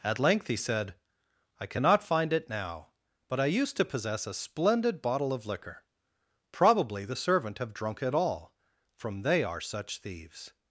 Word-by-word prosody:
At 110 +4 -1
length 195 +10 +4
he 120 - 0
said: 105 -4 -2 0.6
"I - - -6
cannot 205 +11 +4
find 160 -4 +1
it 160 -5 0
now, 90 -7 -7 0.4
but 130 - -3
I 135 - +3
used 275 - +1
to - - +4
possess 110 -5 -4
a 100 - -8
splendid 215 - +1
bottle 135 +2 0
of 125 -4 -6
liquor. 105 -2 -9 0.7
Probably 100 -2 +4
the 130 - -6
servant 160 - +1
have 120 -4 -6
drunk 110 +4 -6
it 130 -2 -1
all, - - -1 0.4
from 100 -4 -8
they - - +3
are - - -5
such - - -6
thieves. 85 -5 -13
125 Hz, 175 wpm, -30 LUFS, 105-160 Hz, 0.7 s, length